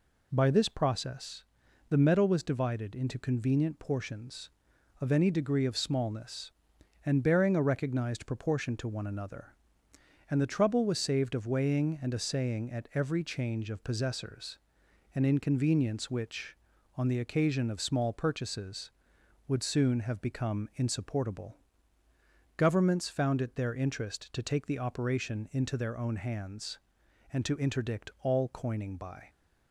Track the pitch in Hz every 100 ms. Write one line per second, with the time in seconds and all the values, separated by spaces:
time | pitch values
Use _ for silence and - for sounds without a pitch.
0 | _ _ _ 131 135 160 220 - 139 113
1 | 131 127 - - _ _ _ _ _ 147
2 | 147 180 196 180 - 131 127 117 107 123
3 | 127 123 - 123 127 135 156 151 - 135
4 | - 104 123 - - _ _ _ _ _
5 | 131 147 185 165 139 139 131 117 - 135
6 | 113 107 117 - - _ _ _ _ _
7 | 147 139 139 170 196 180 143 131 143 127
8 | 120 120 - 123 - 147 - 117 117 107
9 | 104 101 98 - - _ _ _ _ -
10 | _ _ _ 143 139 - 208 240 220 175
11 | - 135 135 127 110 131 139 143 151 156
12 | 127 120 - 139 127 110 117 120 - 143
13 | 139 170 165 - 120 113 107 107 - 110
14 | 131 - - - - - _ _ _ _
15 | _ 135 135 139 - 139 147 160 120 107
16 | - 123 113 - - - _ _ _ -
17 | 127 123 120 156 156 135 117 104 - 131
18 | 117 - 160 143 123 - 95 98 - _
19 | _ _ _ _ - 131 - 151 135 123
20 | 110 113 123 - 117 104 107 - 123 -
21 | 101 143 117 95 98 - _ _ _ _
22 | _ _ _ _ _ - 160 180 185 180
23 | - - 139 135 127 - 123 117 135 -
24 | 107 - - - - 147 - 135 123 -
25 | 123 127 - 107 110 135 131 123 113 120
26 | 117 110 117 110 95 104 - - _ _
27 | _ _ _ 135 120 143 139 131 120 110
28 | - _ 135 131 131 - 123 110 98 92
29 | 92 92 - _ _ _ _